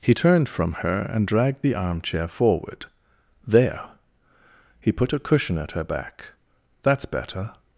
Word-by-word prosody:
He 120 - +5
turned 170 -3 +5
from 85 -1 -2
her 90 +4 0
and 105 0 -1
dragged 130 +7 +1
the 135 -3 +1
armchair 85 -3 -3
forward. - - 0 0.6
"There." 115 +3 +4 0.9
He - - +1
put 125 +4 -1
a 150 - +1
cushion 135 - +1
at 80 - -8
her - - -4
back. - - -8 0.5
"That's 140 -2 +3
better." 105 -2 -6
115 Hz, 145 wpm, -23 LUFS, 90-135 Hz, 0.9 s, He